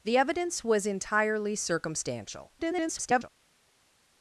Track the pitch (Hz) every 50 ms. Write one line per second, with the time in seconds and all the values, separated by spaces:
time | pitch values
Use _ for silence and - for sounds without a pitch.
0 | _ 208 233 262 277 277 330 349 349 349 - - - 226 220 208 190 214 196 190
1 | - - 214 214 214 214 214 214 208 208 214 202 - - 175 160 - 165 156 -
2 | - 143 123 117 98 - - 71 67 - _ _ 330 330 349 359 320 330 - -
3 | - - 247 254 240 - _ _ _ _ _ _ _ _ _ _ _ _ _ _
4 | _ _ _ _